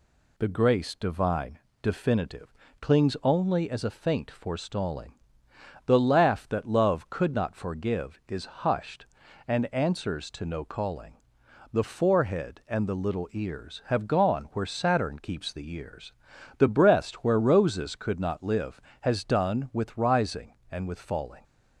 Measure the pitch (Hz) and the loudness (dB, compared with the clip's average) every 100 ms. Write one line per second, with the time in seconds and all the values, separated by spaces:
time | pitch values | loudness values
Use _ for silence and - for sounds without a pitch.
0 | _ _ _ _ 107 92 120 110 87 - | _ _ _ _ -2 4 4 4 0 -4
1 | 98 82 90 82 64 76 _ _ 107 95 | -4 0 0 0 -4 -12 _ _ -4 0
2 | - 113 85 - - _ - _ - 147 | 0 0 -2 -10 -18 _ -20 _ 2 4
3 | 147 - 127 170 185 180 170 123 117 - | 4 2 0 2 2 0 -2 -4 -6 -4
4 | 165 139 73 - 90 85 - 101 92 69 | -2 -2 -6 -12 -8 -8 -6 -4 -4 -6
5 | 58 _ _ _ _ - - - - 127 | -12 _ _ _ _ -20 -20 -12 4 4
6 | 123 147 160 104 - 107 113 110 107 85 | 6 6 4 2 -4 -6 0 4 4 2
7 | - - 170 120 - - 90 82 110 107 | -4 -2 0 0 -4 -6 -8 -6 -4 -4
8 | 67 - _ 95 - - 165 95 - - | -4 -12 _ -10 -10 -4 -2 -2 -4 -20
9 | - _ - - - 120 117 127 156 180 | -20 _ -20 -18 -4 -2 0 0 0 -2
10 | 110 78 - - 85 80 76 - 101 82 | -4 -6 -8 -8 -6 -6 -6 -4 -4 -6
11 | - - _ _ _ - - 110 110 - | -12 -20 _ _ _ -20 -4 -2 -2 0
12 | 175 190 110 90 67 - _ 110 101 95 | 4 4 2 -2 -6 -14 _ -2 0 0
13 | 98 92 87 107 101 73 57 - - 123 | -2 -2 -6 -6 -6 -6 -12 -18 -2 -2
14 | 107 160 190 82 73 101 98 - 175 175 | 0 2 2 0 -4 -6 -6 -2 0 0
15 | 85 73 - 82 - - 73 85 67 - | -2 -6 -8 -8 -8 -10 -10 -10 -10 -16
16 | - _ _ - - - 131 110 196 135 | -20 _ _ -20 -20 2 2 6 6 6
17 | - - 117 113 113 185 190 95 71 - | 0 -4 0 2 6 6 4 -2 -6 -6
18 | - 90 90 73 95 107 67 - - - | -6 -2 -2 -4 -2 0 -2 -10 -20 -4
19 | 123 110 - 110 92 113 135 117 110 - | -2 -2 0 2 2 -2 -4 -4 -4 -2
20 | 117 127 107 - - _ - 90 92 87 | 2 2 2 -6 -14 _ -10 -6 -6 -8
21 | - 85 65 - _ _ _ _ | -6 -6 -6 -14 _ _ _ _